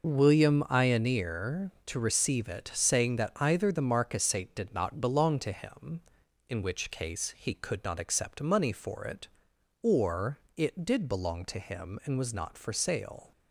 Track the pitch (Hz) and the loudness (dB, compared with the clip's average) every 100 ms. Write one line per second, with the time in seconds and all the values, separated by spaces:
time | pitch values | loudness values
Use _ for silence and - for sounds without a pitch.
0 | 165 139 143 151 151 147 - 127 127 120 | 0 6 8 8 8 6 4 4 4 4
1 | 117 127 87 82 98 165 196 _ - 131 | 2 0 -2 -4 -6 -6 -8 _ -8 -2
2 | 113 - - 127 107 87 - - - 127 | 0 2 0 0 -4 -8 -8 -2 2 4
3 | 120 117 110 - 147 175 202 165 131 120 | 2 0 -2 0 2 2 2 0 2 2
4 | 117 104 - 104 95 - 95 87 90 156 | 0 0 0 -2 -4 -8 -6 -4 -4 -2
5 | 123 139 160 143 110 90 - - 135 165 | 0 4 2 2 -4 -8 -12 -14 -10 -10
6 | _ _ _ _ _ 117 95 - - - | _ _ _ _ _ -4 -2 -4 -8 -8
7 | 82 82 - - - - - 101 98 87 | -8 -6 -8 -6 -6 -6 -6 -6 -4 -6
8 | 85 - - - 147 208 139 101 - 98 | -2 -4 -4 -6 0 2 0 -4 -8 -8
9 | 101 - - _ _ _ _ _ 233 170 | -10 -10 -14 _ _ _ _ _ 2 4
10 | 95 85 107 147 _ - 156 - 165 254 | 2 0 -4 -6 _ -2 -2 -2 -2 0
11 | 143 95 87 82 90 107 - 90 85 104 | 0 -2 -2 -4 -6 -10 -8 -10 -8 -8
12 | 147 131 123 101 80 - - 107 - 147 | -4 -2 -2 -4 -8 -8 -6 -2 -2 -2
13 | - - - _ _ | -6 -14 -18 _ _